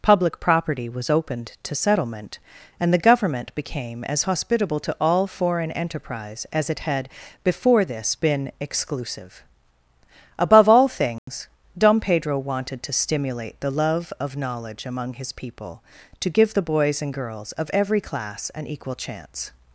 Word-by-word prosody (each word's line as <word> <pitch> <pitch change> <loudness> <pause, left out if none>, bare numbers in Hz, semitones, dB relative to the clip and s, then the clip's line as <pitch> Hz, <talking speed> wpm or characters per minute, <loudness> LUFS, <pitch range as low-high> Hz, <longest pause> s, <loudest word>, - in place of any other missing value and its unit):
Public 185 -5 +5
property 160 -8 +1
was 125 +3 -4
opened 130 -7 -1
to 150 - -6
settlement, 125 - 0 0.4
and 175 0 +2
the 180 +6 +7
Government 185 - +1
became 120 -5 -7
as 150 +1 +2
hospitable 190 -1 0
to - - -4
all 175 +5 +4
foreign 175 -4 -2
enterprise 125 -11 -7
as 155 -1 -1
it 160 - -2
had 135 -4 -3 0.3
before 220 +4 +4
this 110 - -2
been 145 -4 0
exclusive. 125 - -5 1.0
Above 220 -1 +8
all 250 +4 +9
things, 125 - -5 0.3
Dom 215 +2 +6
Pedro 160 -7 +1
wanted 130 -1 -5
to 145 - -7
stimulate 130 -5 -1
the 140 - -2
love 160 +4 -1
of 140 0 -5
knowledge 120 -5 -7
among 125 0 -6
his 130 +1 -7
People, 125 -2 -12 0.4
to 185 - -1
give 220 +5 +5
the 200 - +1
boys 150 -3 +1
and 145 -3 -5
girls 110 -6 -7
of 160 -1 -5
every 205 +1 +2
class 105 - -6
an 155 -1 -9
equal 135 -3 -8
chance. - - -8
150 Hz, 150 wpm, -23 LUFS, 125-175 Hz, 1.0 s, all